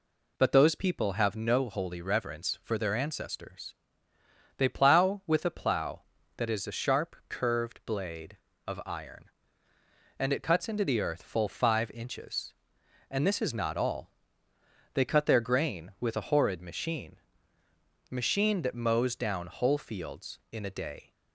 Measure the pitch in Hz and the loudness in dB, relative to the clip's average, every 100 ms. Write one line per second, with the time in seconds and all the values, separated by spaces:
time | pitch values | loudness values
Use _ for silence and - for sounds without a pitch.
0 | _ _ _ _ 127 135 156 - 190 - | _ _ _ _ 6 8 6 4 -2 0
1 | 104 95 101 107 113 123 123 104 92 87 | -2 2 0 0 2 2 2 -2 -4 -4
2 | 87 107 - 78 - - - 110 104 110 | -2 -2 -2 -8 -8 -8 -4 -2 0 -2
3 | 147 - 85 - 87 - - _ _ _ | -4 -6 -8 -10 -14 -14 -18 _ _ _
4 | _ _ _ _ _ - 131 - 139 160 | _ _ _ _ _ -2 -2 4 6 6
5 | 185 202 - 156 175 - 110 87 78 82 | 4 -2 0 0 0 -2 -2 0 -2 -8
6 | _ _ _ - 117 107 - - - 135 | _ _ _ -6 -2 -2 -4 -4 0 0
7 | 165 - _ - 123 120 117 - - 104 | 0 -10 _ -4 0 0 -2 -8 -4 -4
8 | 90 82 80 - _ _ - 95 - 82 | -2 -8 -10 -16 _ _ -8 -8 -6 -8
9 | 73 - - _ _ _ _ _ _ _ | -8 -16 -20 _ _ _ _ _ _ _
10 | _ - 135 139 - 175 - 208 175 113 | _ -4 -2 0 2 0 2 -2 0 2
11 | 90 82 - 113 107 - 120 110 117 117 | 0 -4 -4 -2 -2 2 2 2 -2 -6
12 | 117 - - - - _ _ _ _ _ | -10 -10 -8 -10 -10 _ _ _ _ _
13 | _ 135 160 208 180 113 80 82 123 71 | _ 0 0 2 -2 0 -2 0 -2 -2
14 | - _ _ _ _ _ _ _ _ - | -10 _ _ _ _ _ _ _ _ -2
15 | 131 151 151 127 117 123 156 90 85 - | 4 4 6 4 4 0 0 -4 -12 -4
16 | 120 110 - 147 120 90 87 - - 160 | -2 -2 2 2 2 0 -6 -6 -6 -6
17 | 80 - _ _ _ _ _ _ _ _ | -8 -18 _ _ _ _ _ _ _ _
18 | _ 127 117 202 214 202 131 120 117 113 | _ -4 -2 0 2 2 -2 0 2 2
19 | 127 - 110 92 87 - 127 143 - 101 | 2 -2 -2 -2 -6 0 0 0 -2 -6
20 | 78 76 - - _ 113 101 95 78 73 | -6 -8 -14 -18 _ -8 -6 -6 -8 -8
21 | - _ _ | -16 _ _